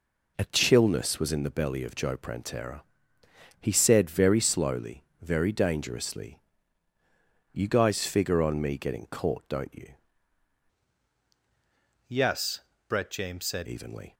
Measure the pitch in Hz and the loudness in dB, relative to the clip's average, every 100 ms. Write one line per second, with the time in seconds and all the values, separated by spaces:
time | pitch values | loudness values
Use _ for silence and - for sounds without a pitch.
0 | _ _ _ - 101 - - 123 113 76 | _ _ _ -8 -2 0 6 8 8 2
1 | - - 73 78 71 76 73 65 62 - | -2 -4 -2 -2 -2 -2 -4 -4 -8 -6
2 | 69 64 - 58 - 58 62 71 _ _ | -4 -4 -8 -10 -8 -10 -10 -14 _ _
3 | _ _ _ - - _ - - - 110 | _ _ _ -20 -20 _ -2 2 6 6
4 | 87 - 95 110 - - 71 62 57 62 | 6 4 4 4 2 0 -2 -4 -8 -14
5 | _ _ 85 82 90 107 92 78 64 58 | _ _ -4 0 0 0 0 0 -6 -8
6 | - - 52 - _ _ _ _ _ _ | -8 -10 -14 -18 _ _ _ _ _ _
7 | _ _ _ _ _ - 101 120 113 101 | _ _ _ _ _ -6 2 4 4 2
8 | - - 92 85 80 76 73 71 71 62 | 0 0 2 2 2 0 -2 -4 -6 -8
9 | - - 85 64 _ 69 - - - - | -10 -6 -4 -4 _ -8 -8 -14 -20 -20
10 | _ _ _ _ _ _ _ _ _ _ | _ _ _ _ _ _ _ _ _ _
11 | _ _ _ _ _ _ _ _ _ _ | _ _ _ _ _ _ _ _ _ _
12 | _ 123 127 - - - _ _ _ 104 | _ 0 2 0 -6 -8 _ _ _ -2
13 | 92 - 92 90 - 92 71 58 58 55 | -2 -6 -6 -6 -6 -6 -8 -10 -10 -14
14 | 50 | -14